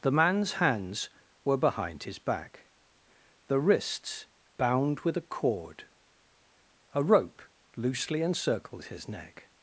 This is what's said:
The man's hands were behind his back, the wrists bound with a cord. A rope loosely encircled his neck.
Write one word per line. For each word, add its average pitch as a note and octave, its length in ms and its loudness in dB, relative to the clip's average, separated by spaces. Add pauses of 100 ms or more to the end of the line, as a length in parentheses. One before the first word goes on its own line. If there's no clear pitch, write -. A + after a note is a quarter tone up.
The C#3 100 2
man's F#3 420 2
hands G#2+ 580 0 (320)
were C#3 140 2
behind G2 460 -2
his - 160 -10
back, - 520 -6 (800)
the C3+ 120 2
wrists - 680 0 (280)
bound C3 460 2
with E3 160 0
a - 40 -2
cord. F#2+ 640 -4 (1080)
A C#3+ 80 0
rope D#3+ 400 4 (320)
loosely C3 480 -2
encircled B2 600 -2
his - 240 -12
neck. F2 400 -12 (140)